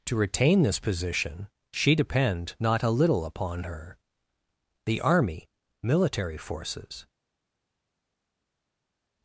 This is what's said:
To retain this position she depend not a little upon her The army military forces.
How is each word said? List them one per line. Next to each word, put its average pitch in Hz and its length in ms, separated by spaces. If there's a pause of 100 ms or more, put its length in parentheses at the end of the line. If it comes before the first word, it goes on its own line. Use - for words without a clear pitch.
To 123 100
retain 127 460
this 107 180
position 87 680 (240)
she - 240
depend 123 680
not 113 240
a 117 80
little 120 340
upon 87 400
her 82 340 (880)
The 113 160
army 127 480 (340)
military 110 540
forces. - 680 (2250)